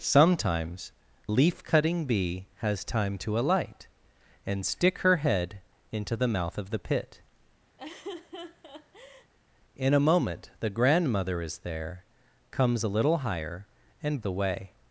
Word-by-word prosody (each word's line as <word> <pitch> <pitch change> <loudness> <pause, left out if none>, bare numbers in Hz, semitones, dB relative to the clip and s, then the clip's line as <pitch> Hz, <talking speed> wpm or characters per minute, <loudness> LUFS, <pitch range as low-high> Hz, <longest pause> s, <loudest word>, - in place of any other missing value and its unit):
Sometimes 90 - +3 0.3
Leaf 135 +11 +3
cutting 160 +1 +3
Bee 95 -6 -1
has 105 -3 -2
time 100 -3 -2
to 110 +2 -2
alight 120 - 0 0.6
and 100 -1 -3
stick 180 +1 +2
her 185 0 +5
head 100 - -1 0.3
into 110 +1 -3
the 125 +1 +1
mouth 90 -6 -2
of 100 -1 -6
the 110 - -2
pit. - - -4 2.6
In 135 +1 +2
a 145 0 +5
moment 170 +3 +2
the 110 - -1
grandmother 115 - +2
is 80 -2 -6
there, 80 +2 -7 0.5
comes 120 -4 +2
a 110 - 0
little 130 +12 +2
higher, 90 - -5 0.4
and 150 -1 -1
the 100 - -3
way. 95 0 -3
105 Hz, 130 wpm, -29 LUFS, 95-140 Hz, 2.6 s, her